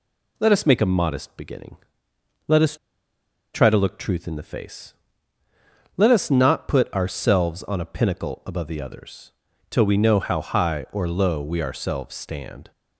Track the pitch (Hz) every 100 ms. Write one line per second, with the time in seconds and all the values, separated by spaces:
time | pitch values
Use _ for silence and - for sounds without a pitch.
0 | _ _ _ _ 220 208 - 131 95 92
1 | 85 71 - - 80 50 50 - _ _
2 | _ _ _ _ - 156 156 - _ _
3 | _ _ _ _ _ - 117 104 95 -
4 | - 87 - 78 71 57 50 - - _
5 | _ _ _ _ _ _ _ _ _ -
6 | 220 233 - 127 131 156 - 135 - 101
7 | 92 - - 95 85 85 - 95 82 -
8 | 113 87 78 65 - 87 78 78 67 50
9 | - - - _ _ _ _ - 101 101
10 | 110 104 - 85 - 110 87 78 67 101
11 | 85 87 95 76 73 85 71 - - 71
12 | 64 - - 73 58 - - _ _